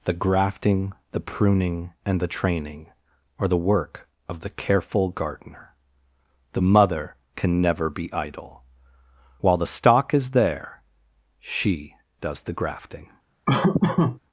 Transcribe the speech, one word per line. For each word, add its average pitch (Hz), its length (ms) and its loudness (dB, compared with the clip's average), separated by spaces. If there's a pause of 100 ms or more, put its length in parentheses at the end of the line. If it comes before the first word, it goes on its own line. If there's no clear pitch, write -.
The 92 80 0
grafting, 95 800 0 (180)
the - 80 -4
pruning, 90 720 0 (100)
and 95 160 0
the 87 80 -2
training 78 600 -4 (500)
are 101 100 0
the 87 180 0
work 95 420 -2 (200)
of 85 120 -8
the - 100 -10
careful - 600 0
gardener. - 680 -12 (800)
The 95 80 0
mother 92 560 4 (180)
can 90 260 0
never 85 300 2
be 82 200 -10
idle, 76 520 -10 (760)
while 90 160 4
the 82 100 0
stock 127 480 4
is 131 160 0
there, 101 520 0 (580)
she 78 540 -4 (260)
does 73 220 -6
the - 100 -8
grafting. 80 600 -8 (1200)